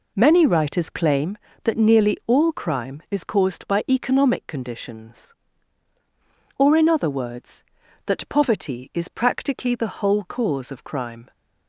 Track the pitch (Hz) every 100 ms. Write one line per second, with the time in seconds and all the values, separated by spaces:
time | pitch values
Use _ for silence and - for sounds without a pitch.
0 | _ - 254 349 302 170 151 - 165 -
1 | 160 139 160 214 _ _ - 220 220 220
2 | 208 - - 262 330 - - 135 123 143
3 | _ 196 - 208 185 - - 202 - 262
4 | - 262 277 196 - 135 127 117 - 110
5 | 110 - - _ _ _ _ _ _ _
6 | _ _ _ _ _ - 277 320 320 320
7 | 160 135 120 120 - - _ _ _ _
8 | - 196 - 294 285 202 - 123 131 170
9 | 170 - 233 - - 262 247 240 208 -
10 | 202 208 185 - 220 139 127 131 - 143
11 | 120 117 120 _ _ _